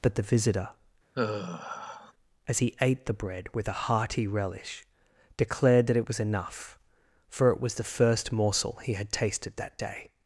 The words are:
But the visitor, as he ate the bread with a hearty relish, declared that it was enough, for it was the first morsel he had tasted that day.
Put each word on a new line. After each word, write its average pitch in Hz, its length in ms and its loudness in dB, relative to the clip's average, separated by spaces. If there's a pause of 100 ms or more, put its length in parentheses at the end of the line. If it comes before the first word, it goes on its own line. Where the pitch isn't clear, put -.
But 120 140 2
the 113 80 0
visitor, 104 460 0 (1800)
as 123 100 -2
he - 220 0
ate 131 260 2
the - 80 -2
bread 92 400 -8
with 110 140 -2
a - 160 -6
hearty 113 420 0
relish, 98 580 -6 (520)
declared 123 500 6
that 120 100 2
it 113 120 2
was 113 120 -4
enough, - 580 -4 (500)
for 127 220 6
it 117 100 0
was 123 160 -2
the 117 80 -4
first - 480 2
morsel 104 500 0
he 117 120 -4
had 101 180 -6
tasted - 440 -4
that - 220 -12
day. - 360 -10 (140)